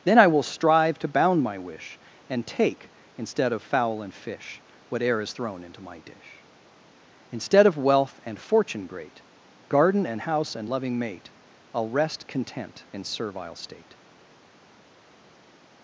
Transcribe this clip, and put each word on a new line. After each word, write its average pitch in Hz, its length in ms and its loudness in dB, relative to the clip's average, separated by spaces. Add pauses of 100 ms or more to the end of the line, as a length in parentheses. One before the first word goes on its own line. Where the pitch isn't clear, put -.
Then 208 140 6
I 214 100 10
will 151 160 4
strive 160 560 2
to - 80 -6
bound 156 340 4
my 104 160 -2
wish, 90 420 -14 (280)
And 123 200 -6
take, - 440 -2 (260)
instead 123 340 -2
of 110 100 -4
fowl 113 400 -2
and 98 120 -12
fish, - 500 -14 (240)
Whate'er 120 320 -2
is 104 140 -8
thrown 101 320 -8
into 87 180 -18
my 87 180 -16
dish. - 460 -20 (880)
Instead 196 340 4
of 185 100 4
wealth 139 480 2
and 107 160 -10
fortune 208 460 -2
great, 85 380 -16 (440)
Garden 175 400 2
and 113 140 -6
house 156 380 -4
and 110 140 -8
loving 127 300 -4
mate, 107 340 -8 (420)
I'll 113 160 -2
rest 147 380 -2
content - 640 -8
in 98 120 -10
servile 95 520 -8
state. - 400 -18 (1900)